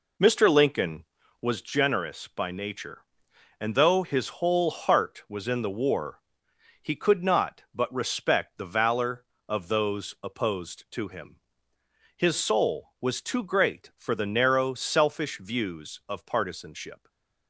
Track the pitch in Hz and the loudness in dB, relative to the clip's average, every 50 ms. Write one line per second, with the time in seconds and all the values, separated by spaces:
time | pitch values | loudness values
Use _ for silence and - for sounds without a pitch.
0 | _ _ _ _ 175 233 - - 220 190 151 147 147 139 - - 95 82 78 80 | _ _ _ _ 6 6 6 6 4 6 8 8 6 6 4 0 -2 -2 -2 -10
1 | - _ _ _ _ _ _ _ - 120 117 107 - - - 147 139 143 127 98 | -14 _ _ _ _ _ _ _ -2 -2 -2 -2 -6 -2 0 2 2 4 2 0
2 | 82 78 76 - - - _ - 95 90 90 95 101 107 98 - - 76 80 - | -2 -4 -10 -14 -18 -12 _ -6 -6 -4 -4 -6 -8 -8 -8 -10 -12 -14 -14 -18
3 | _ _ _ _ _ _ _ _ _ _ _ _ 107 110 104 123 147 170 185 190 | _ _ _ _ _ _ _ _ _ _ _ _ -6 -2 2 4 4 4 4 2
4 | 180 - 147 131 123 - - - 170 175 175 175 175 160 - - - - 175 120 | 0 0 -2 -2 -2 -2 -8 -4 -2 0 2 2 0 0 -2 -2 2 4 4 4
5 | 92 - _ - - _ 101 104 95 117 123 123 113 101 98 107 131 139 113 90 | 4 0 _ -20 -16 _ -10 -8 -4 -4 -4 -2 -2 -4 -4 -2 0 0 0 0
6 | 76 71 - _ _ _ _ _ _ _ _ _ _ _ _ _ _ - 156 - | -2 -6 -12 _ _ _ _ _ _ _ _ _ _ _ _ _ _ -8 -8 -2
7 | - 208 208 175 175 190 180 143 92 73 _ - _ _ _ 113 120 - 127 127 | 2 2 2 4 4 2 2 2 2 0 _ -18 _ _ _ -2 -2 -2 -2 -4
8 | - - - - _ - 139 98 87 _ _ - 98 87 90 110 110 113 120 123 | -4 -4 -6 -4 _ 2 2 2 0 _ _ -12 -12 -4 0 2 2 2 2 0
9 | 120 120 123 123 _ _ _ _ _ - 104 104 87 85 110 110 107 104 101 101 | -2 -4 -4 -8 _ _ _ _ _ -4 -4 -4 -2 -2 0 0 0 0 -2 -6
10 | 98 - - _ - 98 _ - 123 110 101 92 87 80 - - - _ - 127 | -8 -12 -14 _ -14 -14 _ -4 -2 -2 -2 -4 -8 -10 -14 -18 -18 _ -8 -8
11 | 107 92 92 87 73 - 67 _ _ _ _ _ _ _ _ _ _ _ _ _ | -8 -8 -10 -14 -16 -16 -20 _ _ _ _ _ _ _ _ _ _ _ _ _
12 | _ _ _ _ 175 175 160 - - - 214 214 170 104 80 73 - _ _ _ | _ _ _ _ 0 0 0 0 -2 0 0 2 2 0 -2 -4 -10 _ _ _
13 | - 127 127 - _ - - 247 208 175 185 196 180 120 78 - - - _ _ | -4 -4 -4 -4 _ -4 -4 -4 -4 0 2 2 2 2 0 -6 -20 -20 _ _
14 | - - 117 101 107 101 107 117 127 131 131 131 131 131 131 - - - - 160 | -4 -4 -2 -2 -2 0 2 2 4 4 4 2 0 -2 -4 -6 -6 0 2 2
15 | 151 151 - - 156 139 - - 92 95 117 123 110 92 85 78 78 - - - | 2 2 0 -4 -8 -8 -8 -12 -10 -6 -4 -4 -2 -4 -6 -10 -12 -14 -16 -16
16 | _ - 101 95 _ - - 117 101 90 85 - - 78 76 - - - - _ | _ -10 -10 -10 _ -2 -2 0 0 -2 -6 -10 -14 -14 -14 -14 -14 -14 -14 _
17 | _ _ _ _ _ _ _ _ _ | _ _ _ _ _ _ _ _ _